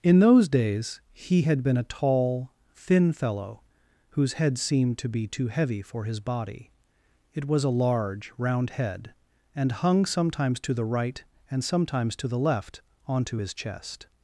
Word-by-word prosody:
In 175 +1 +9
those 230 -1 +9
days 115 -5 0
he 180 -2 +2
had 150 -4 +2
been 130 -1 +2
a 120 - 0
tall, 130 0 0 0.2
thin 180 -3 +4
fellow, 105 -9 -5 0.5
whose 140 -3 0
head 145 -6 0
seemed 125 -4 +1
to 125 - -5
be 110 -2 -4
too 125 +4 -3
heavy 115 -4 -2
for 110 +2 -9
his 110 -1 -5
body; 115 -2 -7 0.6
it 150 -2 -5
was 150 -1 +1
a 140 - +2
large, 120 -5 -1
round 125 0 -1
head, 120 -9 -6 0.4
and 135 -2 0
hung 180 +9 +3
sometimes 155 -9 0
to 130 0 -3
the 120 -2 -2
right 120 +3 -3 0.3
and 130 -2 -3
sometimes 135 -10 -1
to 135 - -4
the 120 -1 -3
left, 135 -6 -2 0.2
onto 125 -3 -2
his 100 -5 -5
chest. - - -10
125 Hz, 170 wpm, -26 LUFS, 115-150 Hz, 0.6 s, In